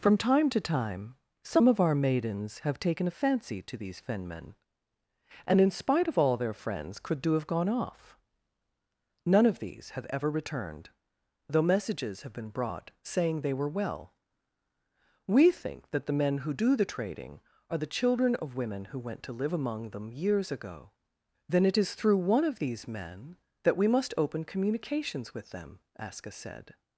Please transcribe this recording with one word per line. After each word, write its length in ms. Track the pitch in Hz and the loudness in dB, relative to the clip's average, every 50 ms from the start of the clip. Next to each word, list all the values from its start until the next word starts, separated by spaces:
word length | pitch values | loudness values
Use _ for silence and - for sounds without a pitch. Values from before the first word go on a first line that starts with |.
From 160 | - 208 208 | 8 6 6
time 320 | 196 - 240 262 294 311 277 | 6 6 4 4 4 4 4
to 100 | - - | 0 0
time 540 | - - 160 131 117 107 92 92 104 117 127 _ _ _ _ _ _ | 0 0 0 0 0 -2 -4 -6 -8 -12 -14 _ _ _ _ _ _
some 240 | - - - 233 | 2 4 6 6
of 120 | 254 233 208 | 6 6 6
our 140 | 180 160 147 | 4 4 4
maidens 640 | 143 139 135 131 127 113 113 101 101 104 107 - - | 4 4 2 2 2 0 -2 -4 -4 -6 -6 -8 -4
have 200 | - 151 139 - | -4 -4 -4 0
taken 260 | - 175 165 - 185 | -2 -2 0 0 -2
a 120 | 180 - | -4 -2
fancy 440 | - - 269 269 233 - - 113 95 | 0 0 2 2 0 -2 -6 -8 -8
to 160 | - - - | -8 -10 -10
these 240 | 107 107 95 92 - | -8 -8 -8 -10 -10
Fenmen, 540 | _ - 113 98 90 87 85 82 78 - - _ _ _ _ _ _ _ _ _ _ _ _ _ _ _ - - - | _ -6 -6 -6 -6 -6 -8 -10 -10 -14 -18 _ _ _ _ _ _ _ _ _ _ _ _ _ _ _ -20 -10 0
and 160 | - 190 190 | 4 6 6
in 80 | 190 190 | 6 4
spite 380 | - - - - 277 330 359 | 2 -2 0 2 2 2 2
of 100 | 339 - | 2 4
all 200 | 170 147 135 123 | 4 4 4 4
their 180 | 110 123 113 107 | 2 0 -4 -4
friends 440 | - - 113 101 80 73 85 107 - | -4 -4 -4 -4 -2 -4 -8 -10 -12
could 220 | - - 160 135 | -4 -4 -4 -2
do 120 | 135 165 156 | 0 0 0
have 120 | 156 151 | 0 0
gone 240 | - 165 165 175 190 | -2 -2 0 0 0
off. 480 | 233 254 170 - - - - - - _ _ _ _ _ _ _ _ _ _ _ _ _ _ _ _ _ _ _ _ _ _ | 0 -2 -2 -4 -8 -16 -20 -20 -20 _ _ _ _ _ _ _ _ _ _ _ _ _ _ _ _ _ _ _ _ _ _
None 180 | 175 185 208 233 | 4 6 6 6
of 140 | 233 - - | 6 4 0
these 320 | 113 90 - - - - | -8 -10 -10 -12 -16 -10
have 160 | - - - - | -10 -10 -6 -6
ever 220 | 135 139 143 151 | -4 -2 -2 -2
returned, 580 | 147 156 156 - 160 131 101 82 76 76 92 - _ _ _ _ _ _ _ _ _ _ _ | -2 -2 -4 -4 -6 -6 -6 -6 -8 -12 -14 -18 _ _ _ _ _ _ _ _ _ _ _
though 140 | - 139 160 | 0 0 2
messages 640 | 160 175 185 202 - - 196 - 131 107 95 - - | 4 4 2 2 0 -4 -6 -4 -4 -6 -6 -8 -12
have 100 | 113 - | -12 -10
been 160 | 123 110 110 | -10 -10 -6
brought 400 | 104 127 123 110 90 85 - - _ _ _ | -4 -4 -4 -4 -4 -8 -10 -16 _ _ _
saying 380 | - - 185 170 165 160 156 | -4 -2 0 0 0 -2 -2
they 120 | 139 139 135 | -2 -2 -2
were 160 | 131 143 147 | -2 -2 -4
well. 400 | 151 196 208 147 82 78 80 - _ _ _ _ _ _ _ _ _ _ _ _ _ _ _ _ _ _ _ _ _ _ _ | -2 -4 -4 -4 -4 -6 -10 -16 _ _ _ _ _ _ _ _ _ _ _ _ _ _ _ _ _ _ _ _ _ _ _
We 240 | - 190 262 311 359 | 2 4 6 6 6
think 400 | 339 - - - 69 - - _ | 4 2 -8 -10 -10 -10 -12 _
that 160 | - 143 - | -4 -4 -2
the 120 | - 143 143 | 0 0 2
men 200 | 143 143 139 139 | 2 2 0 -2
who 160 | 131 156 | -2 -4
do 240 | 143 - 214 247 277 | -4 0 2 2 2
the 80 | 233 202 | 2 0
trading 560 | - - - 113 95 80 - 64 65 73 - _ _ _ _ _ _ | -2 -2 -6 -6 -6 -6 -10 -12 -14 -14 -18 _ _ _ _ _ _
are 100 | 170 151 | -4 -4
the 160 | 151 147 - | -4 -4 -4
children 420 | - 254 247 247 226 254 247 240 | 0 2 2 2 2 2 2 2
of 180 | - 160 139 123 | 0 -4 -6 -4
women 300 | 127 123 110 101 98 98 | -4 -4 -2 -4 -6 -8
who 160 | - - 131 | -8 -8 -8
went 240 | 120 120 110 - - | -6 -6 -8 -8 -10
to 80 | - | -10
live 200 | 120 117 131 151 | -6 -4 -2 -2
among 380 | 175 160 135 123 110 110 117 110 | 0 -2 -2 -2 -4 -4 -8 -8
them 220 | 104 104 107 110 | -8 -10 -10 -10
years 400 | 120 135 170 202 208 202 190 - | -8 -4 0 0 0 0 0 -4
ago." 380 | 143 117 - 98 85 73 - - _ _ _ _ _ _ _ _ _ _ _ - | -6 -8 -8 -12 -12 -12 -16 -20 _ _ _ _ _ _ _ _ _ _ _ 0
"Then 160 | 156 180 190 | 2 4 4
it 120 | 190 190 | 4 4
is 180 | 220 196 - - | 2 0 0 -2
through 240 | - - 214 202 190 | 0 4 4 4 4
one 260 | 175 180 214 269 330 | 4 2 2 4 2
of 160 | 320 247 - | 0 0 -2
these 260 | 156 127 117 110 - | -4 -4 -4 -6 -8
men 500 | - 110 107 90 82 90 95 120 156 180 _ _ _ _ _ _ | -8 -8 -8 -8 -10 -12 -14 -14 -16 -18 _ _ _ _ _ _
that 120 | 175 - | 2 4
we 120 | 170 202 214 | 4 4 4
must 260 | 240 262 262 - - | 4 2 0 0 -2
open 280 | - 156 143 - 160 160 | -2 -2 0 -2 -6 -6
communications 920 | - - 190 190 208 220 226 - - 294 302 294 - - 135 117 - _ | -4 -4 -2 0 0 0 -2 -4 -4 -4 -4 -4 -4 -6 -6 -8 -6 _
with 160 | 110 - - | -12 -10 -10
them," 300 | - 92 82 71 92 - _ _ _ - | -12 -12 -12 -12 -16 -20 _ _ _ -12
Aska 320 | 110 101 - - - 107 | -12 -10 -10 -12 -14 -14
said. 460 | - - - - 92 - - - - _ _ _ _ | -14 -12 -12 -12 -12 -12 -16 -18 -20 _ _ _ _